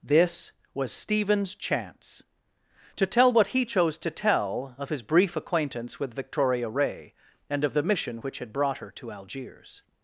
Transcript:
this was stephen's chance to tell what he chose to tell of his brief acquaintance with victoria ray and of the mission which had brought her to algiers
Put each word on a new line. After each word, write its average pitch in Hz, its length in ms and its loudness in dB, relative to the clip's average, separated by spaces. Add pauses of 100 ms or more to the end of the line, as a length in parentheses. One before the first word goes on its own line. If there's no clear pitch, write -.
this 156 500 4 (200)
was 135 180 -2
stephen's 202 600 2
chance - 680 -4 (720)
to 202 100 2
tell 247 260 4
what 220 160 4
he 254 180 -2
chose 170 320 0
to 165 140 -4
tell 127 680 -2
of 139 120 -8
his 135 140 -4
brief 180 320 2
acquaintance 139 640 -2
with 127 140 -4
victoria 127 560 0
ray 110 440 -2 (360)
and 143 160 0
of 127 80 -2
the 147 100 2
mission 147 360 -2
which 135 220 -8
had 113 140 -10
brought 139 260 0
her 104 140 -12
to 120 180 -12
algiers 101 720 -12 (220)